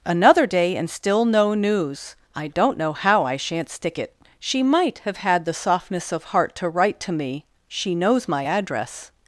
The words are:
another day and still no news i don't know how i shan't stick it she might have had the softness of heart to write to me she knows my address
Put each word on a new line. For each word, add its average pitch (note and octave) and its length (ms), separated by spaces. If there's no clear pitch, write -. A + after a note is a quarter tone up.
another A3 420
day F3+ 280
and D#3+ 140
still G#3 360
no G#3+ 280
news G3+ 600
i D3+ 120
don't F#3+ 300
know D#3 160
how G3 300
i C3 140
shan't E3 320
stick - 300
it - 160
she - 240
might D4 420
have G3+ 120
had F3+ 280
the E3 80
softness F3+ 580
of D#3+ 140
heart - 300
to F3+ 140
write F3+ 320
to - 100
me D3 340
she - 260
knows G3+ 340
my C#3+ 200
address D3+ 680